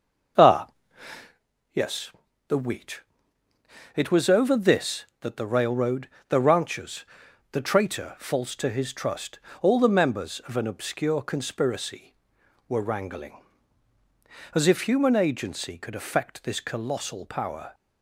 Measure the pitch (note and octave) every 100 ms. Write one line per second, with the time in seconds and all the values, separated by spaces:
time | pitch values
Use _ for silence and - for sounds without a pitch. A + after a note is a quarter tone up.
0 | _ _ _ - D3 D2+ - _ _ _
1 | - - - _ _ _ _ - - -
2 | - _ _ _ _ C#3+ B2+ - - -
3 | _ _ _ _ _ _ _ - - -
4 | C#3+ F3 E3+ F#3+ B3+ C4+ F#3+ B2+ - -
5 | - _ A#2 - G#2+ B2 A#2 B2 A#2+ C3
6 | B2+ _ _ C3+ C3 E3+ D#3 - - -
7 | - - - _ _ C#3 B2+ F#3+ G3+ -
8 | D#2+ - - C3+ B2 - C3+ A#2 C3+ -
9 | A#2+ - - - - - F3 A#3+ A#3+ G3
10 | D3+ G2+ E2+ - - B2 A2 - - -
11 | D3+ D3+ - D3 B2+ - C3+ A2+ - -
12 | _ _ _ _ _ _ _ A#2+ G#2 G#2+
13 | F#2+ D#2+ D2 - _ _ _ _ _ _
14 | _ _ _ - - D#3+ D3+ F3 - C4+
15 | C#4 A#3 E3+ A#2+ G2+ - - F2 - G#2
16 | - D3 - - - G#2 - A#2 A#2 C#3
17 | - G#2 F2 - G2+ D#2 D#2 _ _ _